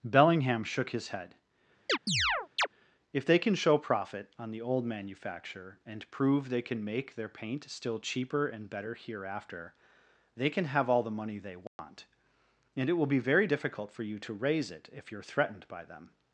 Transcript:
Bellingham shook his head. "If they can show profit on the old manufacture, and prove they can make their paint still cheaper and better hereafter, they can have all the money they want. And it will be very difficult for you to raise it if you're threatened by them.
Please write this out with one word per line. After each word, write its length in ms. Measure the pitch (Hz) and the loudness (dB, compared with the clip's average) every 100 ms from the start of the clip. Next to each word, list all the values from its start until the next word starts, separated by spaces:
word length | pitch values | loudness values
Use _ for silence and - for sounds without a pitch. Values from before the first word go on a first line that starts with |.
Bellingham 600 | 117 135 156 165 131 113 | 6 8 8 8 4 2
shook 260 | 107 - 123 | 0 -2 -2
his 200 | 120 - | -4 -6
head. 260 | 98 87 - _ _ _ _ - - - - - 679 392 - - _ _ _ _ | -10 -10 -18 _ _ _ _ -4 -2 -2 0 0 -2 -4 -4 -4 _ _ _ _
"If 120 | 139 | -4
they 140 | 131 170 | 4 4
can 160 | 226 | 4
show 240 | 185 170 151 | 2 4 4
profit 540 | - 110 95 101 104 - | 4 0 0 -10 -12 -12
on 140 | 113 | -10
the 100 | 110 | -6
old 240 | 117 127 | -2 0
manufacture, 920 | 120 107 98 95 104 85 - 98 92 98 - | 0 -4 -8 -10 -10 -10 -12 -12 -14 -18 -14
and 240 | 107 - | -12 -12
prove 400 | - 135 143 131 | 0 4 4 2
they 100 | 123 | -2
can 240 | 120 117 | -2 -4
make 300 | 104 117 135 | -2 -4 -4
their 140 | - 107 | -8 -8
paint 420 | - 110 139 - | -8 -8 -8 -8
still 300 | - 123 113 | -6 -4 -4
cheaper 480 | - 127 127 147 143 | -4 -4 -2 -2 -2
and 200 | 110 104 | -4 -8
better 280 | 104 104 117 | -8 -6 -10
hereafter, 800 | - 107 95 101 - 90 85 _ _ _ _ _ _ - | -10 -8 -6 -8 -8 -12 -12 _ _ _ _ _ _ -2
they 140 | 139 | 0
can 140 | 175 | 0
have 260 | 160 143 123 | 2 2 4
all 140 | 123 | 4
the 140 | 110 107 | 2 -4
money 200 | 107 104 | -4 -8
they 180 | 95 90 | -10 -12
want. 500 | 92 - 76 - - _ _ _ _ _ _ | -14 -16 -16 -16 -20 _ _ _ _ _ _
And 160 | - 131 | -2 2
it 40 | |
will 120 | 175 139 | 4 4
be 140 | 139 | 4
very 260 | 120 160 | 6 4
difficult 480 | 208 143 143 - 104 | 4 2 0 -4 -10
for 120 | - | -6
you 160 | 107 107 | -6 -6
to 140 | - | -8
raise 380 | 104 131 156 110 | -2 0 0 -2
it 160 | 82 - | -8 -14
if 180 | 131 - | -18 -14
you're 100 | 107 | -14
threatened 460 | - - 143 101 - | -2 0 0 -2 -12
by 160 | 87 | -12
them. 280 | 82 80 85 _ _ | -12 -16 -18 _ _